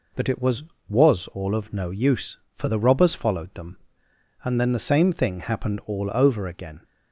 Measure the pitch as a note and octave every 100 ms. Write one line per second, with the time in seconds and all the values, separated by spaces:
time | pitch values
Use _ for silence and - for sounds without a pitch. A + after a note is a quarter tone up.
0 | _ - B2 C3 B2+ A#2+ D3+ _ - G#2
1 | D#3 G2 - G2 G2 G#2+ G#2+ G2+ F2+ G2
2 | C3 B2 - - _ - - G#2+ A#2 C3+
3 | F3 - A2+ F#2 E2 - E2+ - _ _
4 | _ _ _ _ B2+ B2 B2 A#2+ - D3
5 | F#3 - A2 F2+ - A2 - G#2 - G2+
6 | G2+ A2+ C#3 A2+ F#2 E2+ E2+ D2+ _ _
7 | _